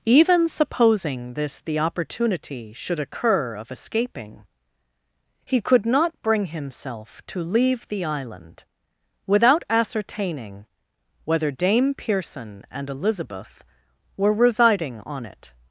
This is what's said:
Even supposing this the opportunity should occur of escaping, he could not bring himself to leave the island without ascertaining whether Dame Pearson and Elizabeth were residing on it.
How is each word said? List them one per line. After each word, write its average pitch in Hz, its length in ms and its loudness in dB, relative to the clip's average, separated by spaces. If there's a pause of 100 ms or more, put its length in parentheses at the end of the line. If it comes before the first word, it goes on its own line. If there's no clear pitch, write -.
Even 330 420 6
supposing 165 880 0
this 147 260 -4
the 151 160 -4
opportunity 156 960 -4
should 160 260 -4
occur 147 560 0
of 107 160 -10
escaping, 156 760 -8 (1000)
he 254 160 0
could 233 240 4
not 269 380 0
bring 214 220 0
himself 139 800 -10
to 175 160 -4
leave 233 440 0
the 202 160 -4
island 117 600 -8 (640)
without 233 420 6
ascertaining 175 960 -4 (580)
whether 156 280 0
Dame 220 420 2
Pearson 104 800 -6
and 143 180 -8
Elizabeth 139 760 -6 (540)
were 202 160 2
residing 208 720 2
on 139 200 -6
it. - 280 -16 (160)